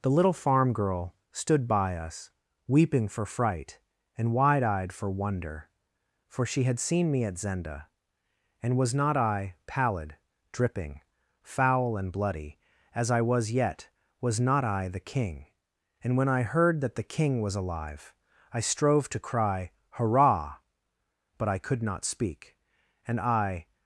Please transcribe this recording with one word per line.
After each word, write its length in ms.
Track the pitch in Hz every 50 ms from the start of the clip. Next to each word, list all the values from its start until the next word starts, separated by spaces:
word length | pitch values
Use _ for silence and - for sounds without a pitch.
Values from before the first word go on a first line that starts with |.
| -
The 80 | 135
little 220 | 139 165 180 190 175
farm 400 | - - 143 135 131 131 127 113
girl 400 | 110 101 98 92 87 87 87 _ _ _ _
stood 360 | _ - - - 160 147 123
by 280 | 120 110 101 95 92 90
us, 360 | 82 80 80 - - - - _ _ _ _ _ _ _
weeping 400 | - 127 151 165 160 - 131 110
for 180 | 98 - - 104
fright 540 | - - - 120 110 92 80 67 - - _ _ _ _ _ _ _ _
and 160 | - 113 117 113
wide 300 | 123 135 143 147 143 123
eyed 280 | 110 101 95 95 92
for 200 | - - 107 98
wonder; 580 | 95 95 98 104 98 90 85 78 78 78 - _ _ _ _ _ _ _ _ _ _ _ _
for 160 | _ - - 123
she 200 | - - 143 127
had 160 | 131 123 123
seen 320 | - - 170 175 175 160
me 120 | 143 131 117
at 140 | 104 92
Zenda; 500 | 87 104 101 95 92 82 80 73 71 73 _ _ _ _ _ _ _ _ _ _ _ _ _ _ _ -
and 140 | 117 127
was 180 | 127 131 120 123
not 200 | 143 143 147 147
I, 420 | 139 117 110 104 101 98 98 - _ _
pallid, 480 | - - 139 131 120 101 87 78 78 76 _ _ _ _ _ _ _
dripping, 500 | - - 123 117 _ 101 82 73 71 71 _ _ _ _ _ _ _ _ _
foul, 540 | - - - 131 131 131 127 127 120 113
and 140 | 98 95 92
bloody 460 | 85 95 101 101 92 78 76 76 - _ _ _ _ _ _ _ _
as 160 | 117 120 113
I 100 | 120 117
was 300 | 117 117 123 123 113 107
yet 380 | 117 131 123 98 - - - _ _ _ _ _ _ _
was 180 | - 123 110 110
not 240 | 123 127 135 143 135
I 260 | 110 101 98 95 92
the 100 | 90 92
King? 460 | _ - - 139 120 92 76 69 69 _ _ _ _ _ _ _ _ _ _ _ -
And 140 | 123 123
when 100 | 127 135
I 140 | 135 131 127
heard 400 | 123 104 - 165 170 175 165 151
that 140 | 135 117 -
the 80 | - 110
King 400 | _ - - 156 143 135 120 107
was 120 | 101 95
alive, 600 | 101 92 90 85 82 78 76 73 71 - - _ _ _ _ _ _ _ _
I 80 | - 120
strove 480 | 113 - - - 147 147 147 151 135 -
to 100 | - 107
cry 500 | - - - 117 110 104 95 92 92 - _ _ _ _
"Hurrah!" 680 | - - 120 110 113 131 143 135 107 85 76 73 71 - _ _ _ _ _ _ _ _ _ _ _ _ _ _ _
But 100 | _ 113
I 120 | 104 98 92
could 240 | - - 139 120 113
not 220 | 107 92 - -
speak, 520 | - - _ 123 92 73 _ - - _ _ _ _ _ _ _ _ _ _ _
and 140 | - 117 117
I 480 | 90 123 117 110 104 98 92 85 80 _ _ _ _